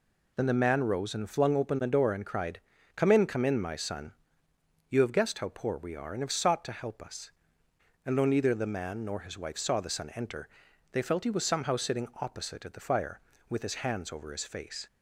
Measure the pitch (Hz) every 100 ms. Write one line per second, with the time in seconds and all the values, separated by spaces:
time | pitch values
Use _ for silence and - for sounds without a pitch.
0 | _ _ _ - 131 123 123 135 123 92
1 | 101 110 104 - 143 143 139 135 127 143
2 | 123 98 101 107 85 90 _ _ _ -
3 | 170 220 196 131 127 131 87 78 - 76
4 | 76 _ _ _ _ _ _ _ _ 131
5 | 123 151 220 - 98 - 120 78 85 76
6 | 76 104 135 - 180 165 - 117 120 -
7 | - - - _ _ _ _ _ _ _
8 | - 131 135 139 135 110 107 101 90 107
9 | 107 104 95 90 82 - - 120 85 -
10 | 78 - 117 78 - - _ _ _ 131
11 | - 165 240 202 - 160 143 123 - 120
12 | 120 - 127 - - 71 90 - - 123
13 | 78 - _ _ _ 120 107 - 131 107
14 | - 78 78 73 - 98 - - - _